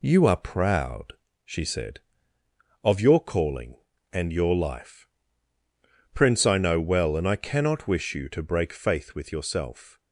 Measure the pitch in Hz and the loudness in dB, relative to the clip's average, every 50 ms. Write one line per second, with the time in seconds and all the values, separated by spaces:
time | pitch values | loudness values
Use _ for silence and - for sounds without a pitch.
0 | - 135 165 190 170 113 90 - - - - 92 90 101 98 80 67 64 60 53 | 2 4 4 4 6 4 4 0 -2 -8 -2 0 2 2 2 0 0 -4 -10 -12
1 | - - - _ _ _ _ _ _ - - - - - - - 55 52 - - | -14 -18 -20 _ _ _ _ _ _ -10 -8 -8 -6 -6 -6 -8 -10 -10 -14 -18
2 | _ _ _ _ _ _ _ _ _ _ _ _ _ _ _ _ - 110 101 98 | _ _ _ _ _ _ _ _ _ _ _ _ _ _ _ _ 2 2 2 6
3 | 107 131 160 160 - - - 95 80 76 69 62 58 60 62 _ _ _ _ _ | 6 6 6 6 4 -2 -2 0 0 0 -2 -6 -10 -14 -20 _ _ _ _ _
4 | _ _ - 92 87 85 82 87 87 87 90 87 85 73 64 60 - - - - | _ _ -4 -4 -4 -2 0 0 2 2 2 0 0 -4 -6 -10 -16 -20 -20 -20
5 | _ _ _ _ _ _ _ _ _ _ _ _ _ _ _ _ _ _ _ _ | _ _ _ _ _ _ _ _ _ _ _ _ _ _ _ _ _ _ _ _
6 | _ _ _ - 143 127 120 - - 120 98 95 92 87 82 82 82 85 92 90 | _ _ _ 4 4 4 4 4 2 2 2 2 2 2 0 0 0 0 0 2
7 | 85 78 76 80 87 95 104 - - - - 143 147 151 156 - - - 92 78 | 2 0 0 0 0 -2 -2 -2 -6 -4 -4 -2 0 -2 -2 -4 -2 -2 -2 -2
8 | - - - 76 67 67 - 82 76 76 87 85 85 - - - - 107 90 78 | -2 -6 -8 -8 -10 -8 -8 -10 -6 -2 -2 -2 -2 -4 -8 -6 -4 -2 -2 -2
9 | - - - 76 69 - - 78 - - - 90 73 60 60 - - - _ _ | -6 -10 -12 -12 -10 -8 -10 -10 -8 -6 -6 -6 -6 -6 -12 -18 -20 -20 _ _
10 | _ _ | _ _